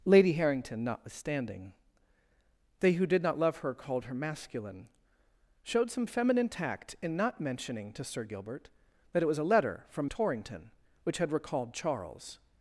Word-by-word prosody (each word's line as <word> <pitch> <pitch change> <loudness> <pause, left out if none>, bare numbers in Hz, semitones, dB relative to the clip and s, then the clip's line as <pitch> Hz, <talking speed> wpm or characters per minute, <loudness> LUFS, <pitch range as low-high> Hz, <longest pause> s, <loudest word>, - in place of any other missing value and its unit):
Lady 190 -2 +10
Harrington, 135 -8 0
notwithstanding 115 - -5 1.1
they 185 -1 +7
who 185 +2 +3
did 185 0 +4
not 160 -4 +1
love 165 0 +3
her 145 -6 -3
called 130 -3 -4
her 125 - -9
masculine, 125 -9 -7 0.7
showed 235 0 +1
some 235 0 -1
feminine 245 +1 +3
tact 175 -6 -5
in 165 -2 -3
not 220 +7 0
mentioning 125 - -5
to 140 - -8
Sir 120 -2 -5
Gilbert 105 0 -10 0.4
that 175 - +3
it - - +4
was 155 0 +2
a 150 - 0
letter 220 +5 +4
from 150 -4 -3
Torrington 140 - -3 0.3
which 170 - -1
had 170 -3 0
recalled 125 -6 -2
Charles. - - -5
155 Hz, 155 wpm, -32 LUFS, 120-185 Hz, 1.1 s, Lady